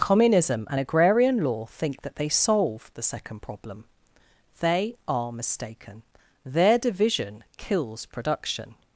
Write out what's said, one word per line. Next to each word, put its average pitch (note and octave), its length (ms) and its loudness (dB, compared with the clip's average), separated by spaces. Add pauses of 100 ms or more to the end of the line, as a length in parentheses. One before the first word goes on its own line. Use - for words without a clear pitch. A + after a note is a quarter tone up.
Communism G3 680 4
and C#3 120 -2
agrarian G#3 640 4
law A2+ 300 -2
think C#3+ 300 -6
that - 140 -10
they D3+ 120 -4
solve E3 640 0
the A#2 80 -10
second - 380 -8
problem. G#2+ 440 -12 (760)
They F#3 360 0 (120)
are A#2+ 240 -2
mistaken. A2+ 720 -10 (420)
Their F3 320 4
division F#3 680 -2 (140)
kills B2 480 -4
production. - 680 -6 (200)